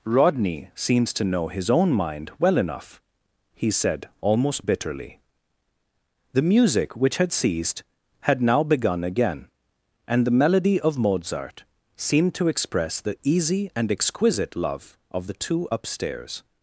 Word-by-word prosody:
"Rodney 110 - +2
seems 120 -2 +1
to - - -1
know 90 -4 -1
his 95 +1 -5
own 175 -2 +4
mind 75 -6 -3
well - - +4
enough," - - -4 0.5
he - - -2
said - - 0
almost 125 +7 0
bitterly. - - -4 1.2
The 130 - +4
music, 205 - +4
which 135 +3 +1
had 180 -1 +1
ceased, 85 - 0 0.4
had 140 -3 +1
now 120 +4 +4
begun 125 - +1
again, 90 - -2 0.6
and 120 +1 +2
the 125 0 +3
melody 185 +6 +4
of 155 -3 0
Mozart 95 -6 -2 0.3
seemed 165 +5 +2
to 180 -2 +1
express 85 - -1
the 105 - -5
easy 180 +5 +1
and 115 -2 -2
exquisite 105 - +1
love - - -6
of 90 +2 -6
the 100 - -6
two 165 - -3
upstairs. 480 +2 -6
125 Hz, 140 wpm, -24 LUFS, -, 1.2 s, own